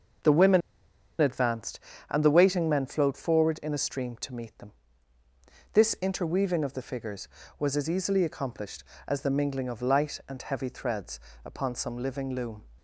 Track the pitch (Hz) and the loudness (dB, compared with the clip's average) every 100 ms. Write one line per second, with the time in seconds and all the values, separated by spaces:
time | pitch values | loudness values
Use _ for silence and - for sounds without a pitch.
0 | _ _ 160 147 196 185 - _ _ _ | _ _ 4 6 6 6 2 _ _ _
1 | _ - 143 - 123 117 - - - - | _ 0 0 2 0 0 -8 -14 -20 -20
2 | - 151 151 156 185 180 160 147 131 - | -4 2 6 6 6 4 0 0 0 0
3 | 143 - - 160 160 156 151 147 - - | 0 0 0 2 2 0 -4 -4 -4 -4
4 | 123 117 - 123 117 - 104 _ _ _ | -6 -8 -10 -8 -10 -14 -18 _ _ _
5 | _ _ _ _ - - - 208 220 - | _ _ _ _ -20 -20 2 4 4 0
6 | 190 185 165 180 196 175 143 131 - 123 | -4 -2 -2 0 2 0 0 -4 -6 -8
7 | 110 101 - - - - 143 143 143 180 | -6 -8 -12 -18 -20 -4 -2 0 -2 -2
8 | 185 196 165 - 131 - 104 - - - | 0 0 0 -2 -6 -6 -10 -10 -18 -20
9 | - 139 139 139 143 135 127 113 123 139 | -6 -2 0 0 0 -2 -4 -2 2 2
10 | 151 - - 131 - 131 131 - 127 110 | 0 -8 -12 -12 -6 -4 -4 -4 -2 -2
11 | 90 - - - - - 135 123 127 120 | -6 -16 -16 -16 -14 -4 -4 -4 -6 -4
12 | 131 131 135 127 120 107 - - | -4 -4 -4 -4 -6 -8 -16 -20